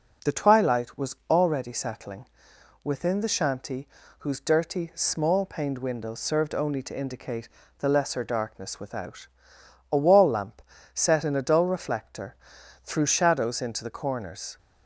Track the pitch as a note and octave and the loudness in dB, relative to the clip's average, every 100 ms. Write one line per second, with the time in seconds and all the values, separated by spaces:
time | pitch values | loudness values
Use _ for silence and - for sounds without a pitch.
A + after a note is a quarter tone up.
0 | _ _ - - G#3 A3 F3 B2 A#2+ - | _ _ -4 2 6 6 6 2 -2 -8
1 | C3+ - - E3 F3+ D3 B2 A#2+ A#2+ G#2 | -8 -8 2 4 4 0 -4 -6 -8 -8
2 | - G2 - _ - - - _ D3 C#3 | -12 -12 -14 _ -20 -20 -20 _ -4 -2
3 | F3 G3 G#3+ - D3+ C3 - C3 C#3+ - | 0 0 -2 0 -2 -2 -6 -8 -8 -20
4 | - _ D3 C3+ - D#3 E3 F#3 E3 - | -20 _ -6 -4 2 2 2 -6 -6 -6
5 | - - D#3 F#3+ F#3+ - C#3+ C3 B2+ A#2+ | -4 -2 0 0 -2 -4 -4 -2 -4 -4
6 | A2 A2+ - D3+ D3+ G2 D3+ C#3+ B2+ - | -8 -8 -2 0 0 -2 -2 -4 -6 -6
7 | C3+ B2+ - A#2 - _ _ _ C#3 C#3+ | -6 -8 -6 -8 -8 _ _ _ 2 2
8 | C3+ C3 A2+ A#2 G#2+ - F#2+ - G2+ A2 | 2 -6 -2 -2 -2 -8 -14 -12 -8 -8
9 | E2 - - _ _ - - _ _ C#3+ | -8 -12 -20 _ _ -20 -20 _ _ 2
10 | D3+ G3+ F3 A2 G2+ - - - - - | 8 8 8 2 -4 -12 -20 -20 -14 -4
11 | - D#3 D#3 C#3 C3+ D#3 F3+ F#3 - A2+ | 2 2 2 -2 2 4 4 -2 -4 -6
12 | _ - G#2 - - - - - - - | _ -12 -12 -12 -20 -20 -20 -20 -6 -2
13 | C#3+ - F3 D3+ A#2 B2 B2 A2 A2+ - | 0 2 2 2 0 -2 -6 -6 -10 -6
14 | C#3+ B2+ F#2+ F#2+ - - _ _ | -6 -4 -8 -12 -14 -16 _ _